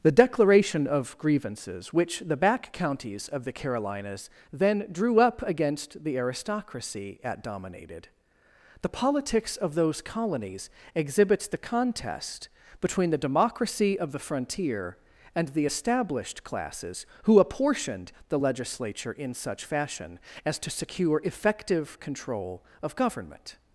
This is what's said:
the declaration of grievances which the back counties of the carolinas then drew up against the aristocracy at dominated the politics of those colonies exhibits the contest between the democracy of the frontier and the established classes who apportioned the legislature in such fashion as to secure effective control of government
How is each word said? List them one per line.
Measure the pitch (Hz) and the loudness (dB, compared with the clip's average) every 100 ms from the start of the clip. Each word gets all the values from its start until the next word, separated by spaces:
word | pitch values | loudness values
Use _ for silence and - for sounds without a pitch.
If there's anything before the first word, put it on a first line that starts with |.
the | 160 | 8
declaration | 151 254 - 196 202 196 160 139 | 8 6 6 8 8 6 0 0
of | 143 123 - | 0 -2 -2
grievances | 151 147 104 107 - 90 - | 2 2 0 -8 -10 -10 -2
which | 160 170 - | 0 0 -4
the | 180 143 | -4 2
back | 190 247 - | 2 2 -6
counties | - 170 139 117 101 - | -4 -4 -4 -6 -10 -6
of | 143 | -6
the | 127 | -6
carolinas | - 143 120 104 101 101 98 - - _ | -6 -4 -2 -2 -6 -8 -10 -14 -20 _
then | 139 196 208 - | 0 2 2 -4
drew | 165 233 226 | 0 4 6
up | 240 233 | 6 4
against | - 160 147 147 - - 156 | -4 0 0 0 -8 -8 -4
the | 127 | 0
aristocracy | 123 127 - 208 - 123 - 104 101 - | -2 -4 -6 -6 -6 -10 -10 -8 -10 -8
at | 123 92 | -8 -6
dominated | 110 101 95 87 78 85 - _ _ _ _ _ - - | -6 -8 -8 -12 -14 -16 -16 _ _ _ _ _ -20 -8
the | 190 | -6
politics | - 262 285 285 226 - - | 0 2 2 2 0 -2 -4
of | 175 151 | -2 2
those | 160 151 | 2 0
colonies | - 220 226 139 101 95 - - - 165 | -6 -4 -2 -2 -4 -8 -12 -18 -4 -2
exhibits | 147 170 202 202 - | 0 4 6 4 2
the | 165 | -8
contest | - 233 247 - 113 76 - - - _ - - | -2 0 0 -2 -6 -8 -10 -12 -16 _ -20 -4
between | 180 - 175 | -2 2 2
the | 151 | 2
democracy | 135 143 226 - 226 - 202 196 | 2 4 2 2 -4 2 2 2
of | 160 | -4
the | 143 | -6
frontier | - 143 123 - 165 107 87 - _ _ - - | -4 -4 -4 -4 -2 -2 -4 -10 _ _ -6 -2
and | 160 | 0
the | 151 | 0
established | 147 - 233 247 202 131 92 - | 0 0 0 0 0 -2 -4 -12
classes | - 107 76 - 90 92 - - | -6 -6 -4 -8 -10 -10 -14 -2
who | - 214 | 8 8
apportioned | 185 - 277 269 - 98 90 - - | 8 4 2 2 -2 -6 -10 -16 -4
the | 147 | 0
legislature | 135 127 120 - 113 101 120 | 2 0 -6 -6 -6 -4 -8
in | 110 135 | -6 -8
such | 120 131 101 | -6 -8 -8
fashion | - 151 143 - 80 85 - - | -4 -4 -4 -6 -12 -14 -18 -6
as | 151 151 | -4 -4
to | - | -6
secure | - 156 - 175 151 | -8 -8 0 2 2
effective | 180 - 208 214 - 170 143 - | 0 0 0 0 0 -2 -2 -10
control | - 135 - 110 92 90 _ - | -10 -8 -6 -6 -6 -10 _ -10
of | 151 - | -8 0
government | 247 - 82 - - - _ | -2 -2 -12 -16 -20 -20 _